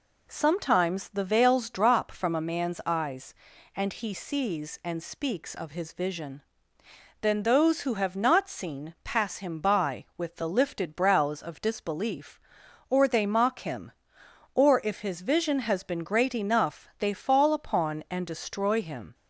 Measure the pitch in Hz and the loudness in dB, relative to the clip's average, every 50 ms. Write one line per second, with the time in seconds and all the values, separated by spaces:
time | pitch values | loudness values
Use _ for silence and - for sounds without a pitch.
0 | _ _ _ _ _ _ - - - 302 339 403 - 277 233 185 175 165 180 196 | _ _ _ _ _ _ -6 0 2 2 2 2 2 2 4 4 4 2 0 -4
1 | - - - 196 196 185 214 226 247 254 254 254 226 - - 185 202 240 254 196 | -6 -6 -6 -6 -2 0 2 4 4 4 4 2 0 -4 -2 2 2 4 4 2
2 | - - - - - 170 165 160 160 165 165 170 175 175 175 - - 175 170 160 | 0 -4 -6 -4 -2 -2 0 -2 -2 -2 -2 -2 -2 -2 -4 -4 -4 -2 -2 -2
3 | 156 143 131 131 - - - _ - - - - - _ _ - 196 202 - - | -2 -4 -6 -10 -14 -18 -20 _ -20 -20 -20 -20 -20 _ _ -4 -4 -4 -4 -6
4 | - 214 185 - - - 285 285 269 220 170 151 151 151 - - - 175 170 165 | -6 -6 -6 -8 -8 -4 -2 -2 -2 -2 -2 -4 -6 -8 -10 -8 -6 -6 -6 -6
5 | - - - _ - 277 220 160 - - - - 170 147 143 170 165 160 - - | -8 -10 -10 _ -4 -4 -4 -4 -8 -12 -10 -10 -10 -8 -6 -8 -8 -8 -6 -4
6 | 180 190 180 170 156 139 135 147 _ _ _ _ _ _ _ _ _ - - - | -4 -4 -4 -6 -8 -10 -10 -14 _ _ _ _ _ _ _ _ _ -20 -20 -20
7 | - - _ _ - 214 208 208 196 226 247 285 320 330 320 - - 285 220 185 | -20 -20 _ _ 0 0 0 2 2 4 6 6 6 4 4 2 -2 -2 0 0
8 | 196 185 175 196 208 254 320 381 - - - - 196 165 143 135 147 160 - _ | -2 -2 -2 0 2 4 4 4 2 -2 -10 -8 -6 -6 -6 -6 -10 -10 -14 _
9 | _ - - 233 208 190 - - 196 175 165 156 156 196 208 196 165 143 127 98 | _ -4 -2 -2 -2 -2 -6 -8 -8 -8 -6 -2 2 2 4 4 2 0 -2 -6
10 | - _ _ - 175 165 _ - 165 160 180 233 277 269 - - 190 156 147 - | -12 _ _ -6 -6 -6 _ -6 -6 0 2 2 2 2 0 -6 -6 -6 -2 2
11 | 180 196 196 165 147 147 151 143 - 170 156 - - 220 226 - _ 175 156 156 | 4 4 6 4 4 2 -2 -6 -10 -12 -12 -4 -4 -4 -4 -2 _ -6 -4 -2
12 | 202 233 185 135 147 - - _ _ _ - - - - - _ _ _ 254 269 | -2 -4 -4 -6 -10 -16 -20 _ _ _ -20 -20 -20 -20 -20 _ _ _ 4 4
13 | 277 269 - 226 208 202 214 226 233 254 - - - 175 131 110 85 120 _ _ | 4 4 4 0 0 2 2 2 2 2 0 -4 -6 -6 -6 -6 -8 -14 _ _
14 | _ _ _ - - - - _ - _ _ - 277 294 269 - - 214 202 - | _ _ _ -20 -20 -20 -20 _ -20 _ _ 4 6 6 6 4 2 -2 -4 -4
15 | - 202 180 165 185 220 294 339 320 311 285 277 220 226 208 180 - - 180 170 | -6 -6 -6 -4 -2 0 0 2 2 0 -2 0 0 0 -2 -2 -2 -4 -4 -4
16 | 165 - 202 226 254 262 - 233 202 202 226 233 180 151 - - - - _ _ | -4 0 0 0 0 2 0 -2 0 2 2 2 2 0 -2 -10 -20 -20 _ _
17 | 214 202 202 - - - 269 269 285 302 302 294 - - - 185 160 151 151 156 | -2 -2 -2 -4 0 2 4 4 6 4 2 -2 -2 0 0 0 0 0 -2 -6
18 | - _ 180 180 180 165 160 - - - - 202 196 202 214 226 185 160 147 120 | -6 _ -4 -4 -4 -4 -6 -8 -8 -10 -6 -2 0 0 0 0 -2 -4 -8 -10
19 | 101 78 - _ _ | -10 -14 -18 _ _